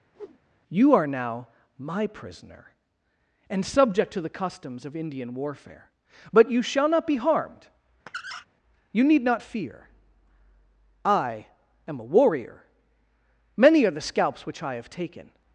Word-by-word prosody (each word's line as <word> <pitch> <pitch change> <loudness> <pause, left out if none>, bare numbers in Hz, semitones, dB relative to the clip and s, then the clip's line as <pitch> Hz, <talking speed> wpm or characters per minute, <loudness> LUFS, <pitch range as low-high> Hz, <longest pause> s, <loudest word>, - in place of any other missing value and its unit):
You 255 - +5
are 190 -10 +5
now 125 -3 -6 0.3
my 165 +11 -5
prisoner, 210 - -18 0.7
and 190 -1 -3
subject 240 -6 +2
to 195 - -5
the 160 - -7
customs 170 -9 -9
of 145 - -12
Indian 135 -7 -9
warfare: 140 +2 -11 0.4
but 225 +5 +7
you 245 +1 +1
shall 275 +5 +1
not 325 0 +1
be 300 -3 0
harmed; 310 +5 -2 1.2
you 230 +5 +2
need 300 -1 +5
not 240 -3 0
fear. 225 - -11 1.2
I 125 - 0 0.4
am - - -10
a - - -14
warrior! - - +2 0.9
Many 295 +5 +8
are 205 - +4
the 155 - -9
scalps - - -2
which 160 +3 -11
I 135 -4 -6
have 120 0 -13
taken! 175 -3 -11
185 Hz, 135 wpm, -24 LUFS, -, 1.2 s, Many